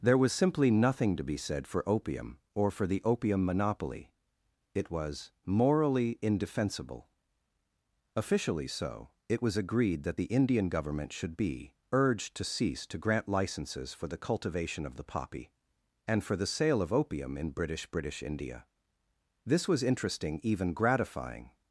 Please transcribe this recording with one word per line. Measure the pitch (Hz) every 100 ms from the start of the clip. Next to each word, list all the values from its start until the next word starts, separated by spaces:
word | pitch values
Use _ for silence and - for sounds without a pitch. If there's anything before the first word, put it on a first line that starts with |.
There | 113 127
was | 131
simply | - 185 147 139
nothing | 107 123 131 110 82
to |
be | 69 71
said | - 71 67
for | 92 -
opium | 107 87 65 58 62 _
or | 101 101
for | - 92
the | 95
opium | 110 120 107 98
monopoly. | 92 92 104 104 71 - - _ _ _ _ _ _
It | 98 -
was | 82 76 73 - _
"morally | - 101 127 151 151 131 117 117
indefensible" | 107 101 98 - 104 - 64 60 _ _ _ _ _ _ _ _ _ _ _
officially | - - 202 - 82 67
so. | - 73 55 57 _ -
It | 117
was | 120 98
agreed | 90 117 110 80
that | 73
the | 82 90
Indian | 123 131 120 92
government | 82 73 76 73
should | - 90
be | 80 98 64 - _ _
"urged" | 131 135 110 -
to | -
cease | - - 104 65 -
to | 82
grant | 107 110 -
licenses | 98 98 - 73 69 65
for | - 80
the | 82
cultivation | - 110 101 85 85 -
of | 73
the | 64
poppy | - 82 67 67 - _ _ _ _ _ -
and | 110
for | - 95
the | 95
sale | - 156 123
of | 82
opium | 123 151 76 65 69
in | 80
British | 71 80 80
British | - 85 73 -
India. | 73 73 67 60 - _ _ _ _ _ _ _
This | - 165 -
was | 151
interesting | 113 127 101 - 80 78
even | 113 101 92
gratifying. | 85 113 127 92 - 62 58 62 _ _